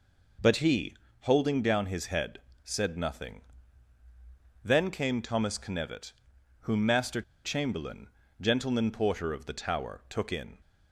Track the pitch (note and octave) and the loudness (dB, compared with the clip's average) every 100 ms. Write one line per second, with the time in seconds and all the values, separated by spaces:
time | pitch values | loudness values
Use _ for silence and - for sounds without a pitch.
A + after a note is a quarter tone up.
0 | _ _ _ - - - D#3+ A#2 A#1 - | _ _ _ 4 4 6 4 2 0 -12
1 | _ _ - C#3+ C#3+ C#3 A2+ G#2+ G2 F#2 | _ _ 4 4 4 2 2 2 0 -4
2 | - F2+ A#1+ - - - - - G2+ E2 | -2 -2 -4 -10 -20 -20 -8 -2 -2 -2
3 | E2 - B1+ G#1 - - - - - _ | -4 -4 -12 -14 -20 -20 -20 -20 -20 _
4 | - - - - - - G2 C#3+ F#3 - | -20 -20 -20 -20 -20 -14 2 4 4 -2
5 | C3+ B2 - A#2 G#2+ - - F2+ D2 A1+ | 0 0 0 0 0 -4 -6 -6 -6 -8
6 | - _ - - _ _ - A2 G#2+ A#2+ | -14 _ -20 -20 _ _ -2 2 4 2
7 | A#2+ A#2+ - _ - C#3+ C#3+ F2 C2+ G1+ | 0 -6 -8 _ -6 -4 -2 -4 -6 -12
8 | - _ _ _ G2 B2 C3 A#2+ A2+ A2 | -18 _ _ _ 0 2 2 0 0 2
9 | G#2+ F2+ E2+ C#2+ - - - D#2+ B1 G1+ | 0 0 -4 -4 -8 -8 -4 -4 -4 -12
10 | - - - E2+ A#1+ - _ _ _ | -8 -6 -4 -6 -8 -16 _ _ _